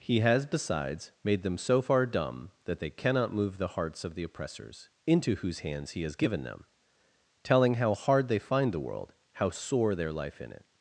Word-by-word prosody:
He 120 -2 +3
has 120 +4 +5
besides 80 - -3
made 100 -2 +1
them 90 -3 -2
so 125 0 +4
far 130 0 +3
dumb 65 - -4 0.2
that - - -4
they - - -5
cannot 125 -4 0
move 100 -2 -1
the 90 -2 -4
hearts 80 -2 -4
of 90 -4 -7
the 90 - -6
oppressors 85 - -11 0.2
into 160 - +4
whose 85 -4 -5
hands 75 -2 -7
he 85 - -5
has 75 -2 -5
given - - 0
them, - - -12 0.8
telling 125 -1 +6
how 115 -4 +2
hard 135 +4 +3
they 110 -4 +2
find 130 +4 +1
the 80 - -3
world, 65 - -8 0.2
how - - 0
sore 115 -7 0
their 80 -3 -3
life 70 -2 -7
in - - -12
it. - - -21
105 Hz, 205 wpm, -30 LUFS, 80-125 Hz, 0.8 s, telling